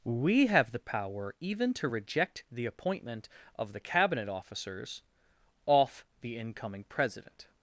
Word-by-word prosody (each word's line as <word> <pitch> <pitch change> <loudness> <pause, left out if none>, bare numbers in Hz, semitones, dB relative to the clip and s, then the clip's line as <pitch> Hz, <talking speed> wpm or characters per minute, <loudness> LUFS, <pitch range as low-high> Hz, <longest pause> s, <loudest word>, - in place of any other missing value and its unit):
We 170 - +5
have 135 - +6
the 120 - -5
power 100 -1 -5
even 210 +8 0
to 150 - -1
reject 115 -7 -1
the 120 0 -4
appointment 120 - -5 0.3
of 110 -2 -5
the 100 - -10
Cabinet 175 - +3
officers 95 -2 -7 0.6
off 140 -2 +5 0.2
the 120 -1 -8
incoming 110 -3 -9
President. - - -3
120 Hz, 135 wpm, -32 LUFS, 105-175 Hz, 0.6 s, have